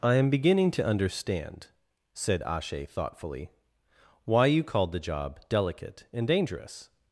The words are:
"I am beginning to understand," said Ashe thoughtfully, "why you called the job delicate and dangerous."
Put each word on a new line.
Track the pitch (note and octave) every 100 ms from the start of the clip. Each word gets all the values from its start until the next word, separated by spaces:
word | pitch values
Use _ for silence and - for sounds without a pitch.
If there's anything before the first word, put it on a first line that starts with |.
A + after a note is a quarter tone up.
"I | A#2+
am | B2+ C3+
beginning | C#3 D3+ F#3+ F#3
to | -
understand," | - G#2 F#2+ - - F2+ - - - _ _ _ _
said | - - F2+
Ashe | - E2 - D2 C#2+
thoughtfully, | - D2+ - E2 C2+ D#2+ _ _ _ _ _ _ _
"why | - A2+
you | C3+ D#3
called | D#3 G#2+ F2+
the | F2
job | F2 D2 C#2 C2+ _
delicate | A2 F#2 - - - _
and | A#2+ A#2
dangerous." | F3+ E3 E2+ - - - _ _